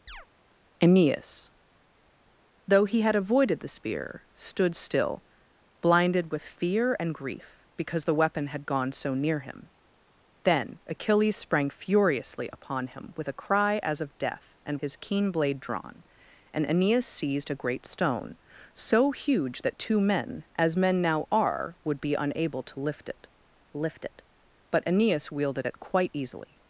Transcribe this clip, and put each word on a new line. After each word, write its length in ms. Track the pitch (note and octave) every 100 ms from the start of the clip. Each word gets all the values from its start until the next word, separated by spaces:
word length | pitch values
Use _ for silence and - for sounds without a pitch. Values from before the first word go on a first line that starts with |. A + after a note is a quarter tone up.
| - G5+ - _ _ _ _ _
Aeneas 680 | F3 F#3 D3+ - - - - _ _ _ _ _ _ _ _ _ _ _ -
though 160 | G3
he 160 | G3+ A#3
had 160 | A3 G#3
avoided 460 | F#3+ B3+ B3+ D3
the 60 | -
spear, 560 | - A2 D#2+ C2 - _
stood 420 | - - - F3+ E3+
still, 480 | - C3+ D2 D2 _ _ _ _ _ _
blinded 520 | E3+ E3+ F3 F3+ E3
with 80 | D3+
fear 560 | - - E3+ G3+ A#3+ B3
and 140 | E3+
grief 520 | D3 C3+ - - - _ -
because 260 | D#3 E3+
the 100 | D#3+
weapon 340 | D3+ D#3+ D#3+ C#3+
had 180 | C#3+ C#3+
gone 260 | C#3 C3
so 240 | - C#3+ C3+
near 240 | D3+ D3+
him; 300 | C3 - - _ _ _ _ _ _ _
then 340 | F#3 D3+ - - -
Achilles 500 | E3+ - G#3+ G#3+ -
sprang 360 | - D3+ C#3+
furiously 760 | - - G#3 G3 C3 - - B2
upon 320 | - - C3 B2+
him, 260 | C3+ - -
with 120 | D3
a 120 | -
cry 400 | - G3 G3+ G#3
as 180 | - D3
of 160 | D3 _
death 340 | C3 - - _
and 140 | - C#3+
his 180 | C#3+
keen 380 | - - G3+ G3+
blade 260 | E3 C#3+ C#3
drawn, 460 | - G#2 - - - _ - - _
and 120 | -
Aeneas 420 | D#3+ E3+ F#3+ A#3+ B3
seized 440 | - D3 C#3 -
a 80 | C3+
great 260 | B2+ B2+
stone, 520 | - - E3 A#2 - - _ - -
so 380 | - - A3+ C#4
huge 520 | C4+ - B3 C3 B2+
that 160 | - -
two 200 | - G#3+
men, 460 | G3 F#3 - E2+ -
as 220 | - E3 E3
men 240 | F#3 F#3
now 260 | E3+ D#3 -
are, 460 | A3 D3+ C#2 - -
would 160 | D#3 D3
be 160 | D3
unable 480 | C#3+ C#3+ - E3 C3+
to 160 | - -
lift 300 | D3 - -
it 180 | - - _ _ _ _ C#3+
lift 280 | D#3+ -
it, 160 | - - _ _ _ _ _
but 100 | E3 -
Aeneas 420 | F#3 A3+ D3+ -
wielded 380 | D3 C#3 C3+
it 160 | B2 -
quite 300 | - F#3+ F3+
easily. 460 | D3 C3 - G#1+ _